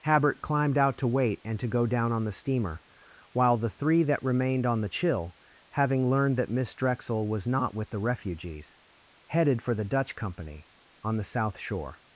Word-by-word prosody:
Habert 150 -1 +3
climbed 150 -2 +1
out 140 -1 +4
to 130 - 0
wait 120 -3 +1
and 110 0 -4
to 120 - -2
go 120 +1 +2
down 115 0 +1
on 115 -1 0
the 105 - -3
steamer, 105 - -2 0.5
while 125 -1 +5
the 115 +1 -1
three 160 +8 +3
that 145 -4 0
remained 130 0 +1
on 120 -2 +2
the 105 - -3
Chill, 90 - -1 0.4
having 135 -2 +2
learned 135 0 +3
that 125 - 0
Miss 125 +1 -1
Drexel 120 -4 -1
was 110 0 -3
not 130 -3 0
with 110 0 -5
the 105 - -5
refugees, 90 -9 -5 0.5
headed 145 -7 +2
for 120 0 -1
the 110 0 -3
Dutch 135 +5 -1
Company 80 -6 -9 0.3
on 110 +1 -1
the 110 - -2
south 110 -1 0
shore. - - -6
120 Hz, 190 wpm, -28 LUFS, 110-135 Hz, 0.5 s, while